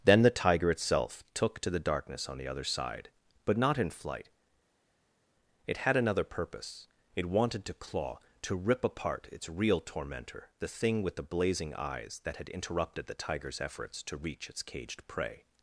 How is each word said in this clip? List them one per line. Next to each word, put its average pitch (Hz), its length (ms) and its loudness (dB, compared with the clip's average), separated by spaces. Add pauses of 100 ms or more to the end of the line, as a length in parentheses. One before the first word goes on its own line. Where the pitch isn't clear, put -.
Then 104 200 12
the 120 80 10
tiger 85 400 4
itself - 520 0 (120)
took - 240 0
to - 100 -4
the 87 100 0
darkness 73 480 -2
on 67 120 -8
the 65 100 -8
other 67 160 -6
side, - 460 -6 (340)
but 104 140 4
not 131 200 2
in 90 120 2
flight. 65 400 -8 (1400)
It - 100 -2
had 135 180 2
another 107 280 2
purpose. - 640 -8 (260)
It 87 160 -2
wanted 110 360 2
to 104 80 -8
claw, 69 440 -6 (240)
to 101 140 -4
rip 101 280 2
apart - 480 -2
its - 160 -12
real 90 320 2
tormentor, 69 800 -10
the 82 100 -4
thing 110 360 0
with 87 120 -2
the - 60 -8
blazing 85 540 0
eyes 65 480 -8
that 78 140 -6
had - 120 -12
interrupted 85 560 -4
the - 80 -8
tiger's 71 480 -6
efforts - 400 -8
to - 140 -8
reach 73 340 -8
its - 140 -10
caged - 420 -12
prey. 80 380 -6 (180)